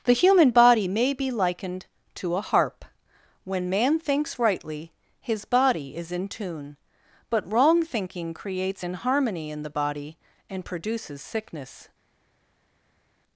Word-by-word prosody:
The 245 - +6
human 360 0 +7
body 240 -4 +7
may 235 +9 +1
be 270 -1 -3
likened 185 -4 -2 0.3
to 175 -1 -3
a 190 - -1
harp. - - 0 0.6
When 185 -1 -3
man 250 - +2
thinks 300 -1 -2
rightly 165 -8 -1 0.3
his 220 -4 -4
body 245 - +2
is 170 0 -8
in 180 +2 -3
tune; 160 -9 -8 0.5
but 215 -4 -1
wrong 310 +9 +5
thinking 185 - -5
creates 190 +2 -5
inharmony 180 - -1
in 150 0 -7
the 150 - -7
body 145 +1 -4 0.3
and 190 -2 -7
produces 175 -5 -6
sickness. 160 - -9
190 Hz, 130 wpm, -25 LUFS, 170-245 Hz, 0.6 s, human